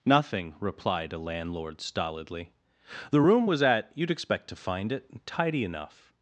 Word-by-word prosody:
"Nothing!" 110 - +3
replied - - -3
a - - -6
landlord 80 -1 -7
stolidly. 85 +2 -6 0.6
"The 145 0 +7
room 215 +10 +7
was 165 -7 +2
at 125 -6 +5
you'd 170 +3 0
expect 170 - -2
to - - -11
find 95 +5 -4
it; 135 -3 -8
tidy 160 -7 0
enough. 75 - -10
105 Hz, 155 wpm, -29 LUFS, -, 0.6 s, The